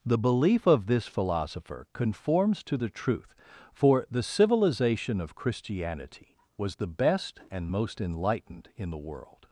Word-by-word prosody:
The 120 -1 +3
belief 125 - +3
of 150 - +6
this 120 -3 +1
Philosopher 85 -9 -4
conforms 165 - +1
to 140 - -3
the 120 -3 -3
Truth, - - -4 0.4
for 135 -2 +5
the 125 0 -1
civilization 130 - +3
of 85 +1 -9
Christianity 85 - -7 0.2
was 100 -3 -5
the - - -5
best 180 - 0
and 90 -2 -7
most 105 +5 -3
enlightened 95 +4 -4
in 90 - -7
the 80 - -8
world. 75 +1 -14
110 Hz, 145 wpm, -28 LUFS, 90-135 Hz, 0.4 s, of